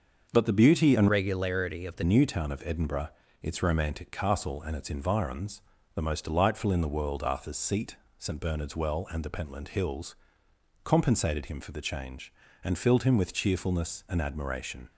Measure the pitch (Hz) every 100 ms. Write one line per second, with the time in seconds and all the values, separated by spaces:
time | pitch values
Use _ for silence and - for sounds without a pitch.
0 | _ _ _ 120 113 101 123 165 156 117
1 | 98 101 98 95 92 92 90 87 87 -
2 | 87 110 143 92 73 71 80 80 76 73
3 | 73 _ _ _ 82 - 90 80 76 -
4 | - - 95 101 - 69 76 78 - 73
5 | 80 107 73 65 104 - _ _ _ -
6 | 78 76 - 80 98 110 107 90 78 76
7 | 73 71 - 67 - 71 - 101 120 -
8 | _ _ - 76 82 78 73 82 78 78
9 | 98 82 78 - 76 69 80 98 87 69
10 | - - _ _ _ _ _ _ - 165
11 | 156 107 90 76 67 71 - 76 - 71
12 | 65 65 - _ - _ - 87 120 123
13 | 135 120 90 - 104 92 95 90 82 -
14 | - 92 73 73 69 65 - 65 62